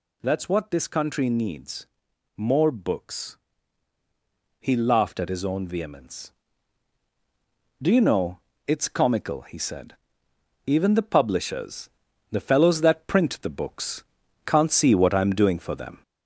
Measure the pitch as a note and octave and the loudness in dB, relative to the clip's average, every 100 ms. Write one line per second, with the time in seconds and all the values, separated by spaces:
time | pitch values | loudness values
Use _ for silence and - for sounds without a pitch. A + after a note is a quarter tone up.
0 | _ _ A#2+ D#3 - G3+ G#3 E3+ - D#3+ | _ _ -2 -2 0 -2 0 -4 -2 -2
1 | D3+ - B2+ A#2 A2 D2 B1+ - - _ | -2 -2 0 0 -2 -8 -14 -18 -18 _
2 | _ _ _ - A2 C#3 D#3 A#2 F2+ E2+ | _ _ _ -8 0 2 2 0 -6 -6
3 | _ - - - _ _ _ _ _ _ | _ -14 -14 -18 _ _ _ _ _ _
4 | _ _ _ _ _ _ - A#2+ A#2 A#2 | _ _ _ _ _ _ -2 0 2 2
5 | G2+ - F2 F#2 F#2+ F#2+ F2+ F2 D#2 C#2 | 2 -4 -6 -4 -4 -4 -6 -6 -8 -14
6 | C2 - - _ _ _ _ _ _ _ | -18 -18 -20 _ _ _ _ _ _ _
7 | _ _ _ _ _ _ _ _ C#3 B3 | _ _ _ _ _ _ _ _ 2 4
8 | F#3+ G#2 F2+ F#2 _ _ - D3 - - | 4 2 0 -8 _ _ -4 -4 -4 0
9 | C3 A2+ - C#2 - E2+ - D2 A#1+ - | 0 0 -4 -10 -10 -12 -10 -10 -14 -20
10 | _ _ _ _ _ _ - D3+ G3 G#3+ | _ _ _ _ _ _ -2 0 2 0
11 | G#3 D#3+ A#2+ F2+ - C2 G1+ - - _ | 2 2 2 -2 -4 -8 -10 -14 -20 _
12 | _ _ _ G#2 - C3+ E3+ D#3+ D#3+ D#3+ | _ _ _ -8 2 4 4 4 2 2
13 | - G3 D3+ - F2 C#2+ D2 - - - | 0 2 2 -2 -8 -6 -8 -8 -12 -12
14 | _ _ _ _ - D3+ D#3 - D3 F#2+ | _ _ _ _ 2 2 4 2 4 6
15 | F2+ F#2+ G2 F#2+ G2+ F2 - C#2+ B1+ - | 4 4 0 2 2 2 -6 -10 -10 -16
16 | _ _ | _ _